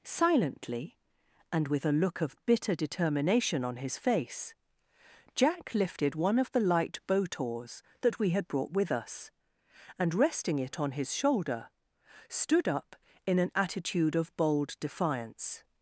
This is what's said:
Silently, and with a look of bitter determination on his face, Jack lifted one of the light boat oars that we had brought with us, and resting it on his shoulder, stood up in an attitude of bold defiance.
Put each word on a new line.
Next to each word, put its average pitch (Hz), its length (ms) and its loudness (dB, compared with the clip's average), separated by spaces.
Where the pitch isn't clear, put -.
Silently, 160 920 0
and 156 160 2
with 143 180 0
a 156 60 4
look 165 300 2
of 151 140 -2
bitter 226 300 2
determination 156 880 0
on 123 140 -4
his 131 200 -6
face, - 580 -4
Jack 339 380 0
lifted 175 420 0
one 190 240 2
of 262 120 -2
the 254 80 0
light 175 480 2
boat 190 320 0
oars 120 420 -6
that - 180 2
we 196 120 2
had 180 160 -2
brought - 240 -2
with 185 200 0
us, - 400 -6
and 170 160 2
resting 185 460 2
it 131 200 -6
on 143 120 0
his 135 220 -4
shoulder, 160 560 0
stood - 400 0
up - 280 -4
in 185 120 4
an 180 160 2
attitude 170 600 0
of 165 200 -2
bold 147 440 0
defiance. 135 840 -4